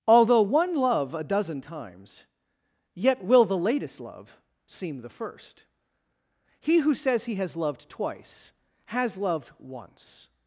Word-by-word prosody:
Although 230 +1 +8
one 315 - +2
love 245 - +1
a 160 -1 -5
dozen 165 -5 -2
times, 120 - -15 0.7
yet 255 +3 +1
will 240 +4 +7
the 195 -2 -1
latest 225 +11 -2
love - - -16 0.3
seem 155 -9 -8
the 120 - -14
first. - - -13 0.9
He 330 +3 +3
who 305 -1 +3
says 255 -5 -1
he 235 -3 -4
has 190 -3 -5
loved 150 -5 -5
twice - - -9 0.3
has 235 -4 -3
loved 175 -7 -3
once. 130 -3 -16
200 Hz, 140 wpm, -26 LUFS, 155-250 Hz, 0.9 s, Although